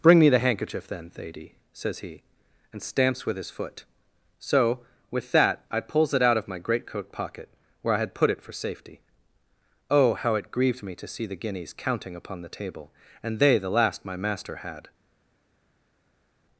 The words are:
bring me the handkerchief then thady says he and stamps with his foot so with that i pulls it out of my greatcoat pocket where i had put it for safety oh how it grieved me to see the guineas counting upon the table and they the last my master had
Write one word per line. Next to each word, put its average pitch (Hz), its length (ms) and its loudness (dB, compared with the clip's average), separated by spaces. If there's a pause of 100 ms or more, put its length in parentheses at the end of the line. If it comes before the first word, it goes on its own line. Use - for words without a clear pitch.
bring 170 160 10
me 156 120 8
the 127 100 4
handkerchief 107 480 -2
then 85 220 -10
thady 80 460 -12 (180)
says - 260 -6
he 85 240 -12 (480)
and 107 100 -10
stamps 131 440 0
with 104 120 -2
his 90 140 -10
foot - 340 -8 (540)
so 127 400 2 (320)
with 127 200 -4
that 117 380 4
i 110 100 -2
pulls 156 360 0
it 127 80 4
out 120 140 4
of 107 100 -4
my 95 100 -6
greatcoat 107 540 -4
pocket - 420 -10 (300)
where 113 100 0
i 104 60 0
had 110 160 -4
put 147 160 2
it 98 100 -2
for - 140 -18
safety - 480 -10 (880)
oh 135 240 4
how 113 220 0
it 101 160 -6
grieved 127 300 0
me 95 140 -10
to - 120 -12
see - 180 -6
the 95 100 -8
guineas 95 380 -6
counting 98 420 -4
upon 87 240 -10
the 85 80 -12
table 82 460 -10 (280)
and 110 180 -4
they 135 180 6
the 95 100 -2
last 107 380 0
my 92 100 -6
master 95 400 -4
had 82 320 -10 (1700)